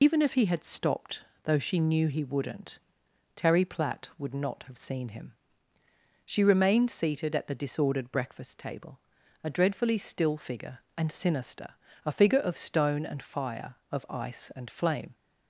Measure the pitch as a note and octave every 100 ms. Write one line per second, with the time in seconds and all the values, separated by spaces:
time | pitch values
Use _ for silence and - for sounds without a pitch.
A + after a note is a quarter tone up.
0 | C#4+ D#4 D4 B3+ G3 E3+ - - D#3 -
1 | - - - _ - D3+ - F3 D#3+ D#3+
2 | D#3+ C#3+ C3+ C#3 B2+ G2+ - - _ _
3 | _ _ _ - E3+ E3+ F#3 - C#3+ -
4 | - - C#3 C#3 C#3 - - B2 - C3
5 | B2 G#2+ B2+ _ _ _ _ _ _ _
6 | _ _ - - G3+ F#3+ F#3+ A3+ B3 -
7 | D#3+ D3 D#3 D3+ - C3 C3+ - C#3 C3+
8 | B2 C3 A#2+ - B2+ - A#2 - - C3
9 | _ _ _ _ D#3 C#3+ F#3 G3 A#3 A3+
10 | - - D#3+ D3+ - A#2 - B2+ _ -
11 | D#3 - F#3 D3 - - - _ _ -
12 | D#3 - G3+ C4+ E3+ E3+ - D#3+ D3 D3
13 | D#3 C#3+ - - C3 A2+ - - _ C#3
14 | - C3 A#2 - - - B2 - E3+ C#3
15 | - - _ _